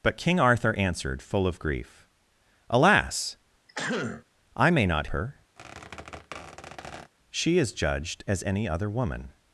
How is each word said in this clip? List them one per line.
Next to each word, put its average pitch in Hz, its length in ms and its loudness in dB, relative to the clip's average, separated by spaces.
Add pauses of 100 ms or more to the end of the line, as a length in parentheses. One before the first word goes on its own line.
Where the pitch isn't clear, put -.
But 113 140 2
King 180 220 2
Arthur 117 360 4
answered, 85 460 -2
full 98 240 0
of 87 140 0
grief, - 500 -6 (640)
"Alas! 123 680 4 (1200)
I 131 140 4
may 143 160 4
not 78 240 2
her; 95 260 -4 (1900)
she 170 280 2
is 135 140 2
judged 73 560 -2
as 98 160 0
any 98 240 0
other 87 220 -2
woman." 73 420 -4 (220)